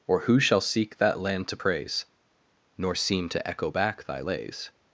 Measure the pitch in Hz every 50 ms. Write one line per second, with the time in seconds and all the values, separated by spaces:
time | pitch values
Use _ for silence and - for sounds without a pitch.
0 | _ - 92 92 - - 117 135 135 - 117 98 - - - 117 110 - - _
1 | 113 104 - - 92 98 98 92 92 - - - - 98 87 76 65 - - -
2 | - _ _ _ _ _ _ _ _ _ _ _ _ _ _ - 92 92 87 -
3 | - - - 92 87 82 - 82 - - - - 85 78 - 92 98 107 104 -
4 | - - 69 67 67 87 90 69 57 - - - - - _ _ _ _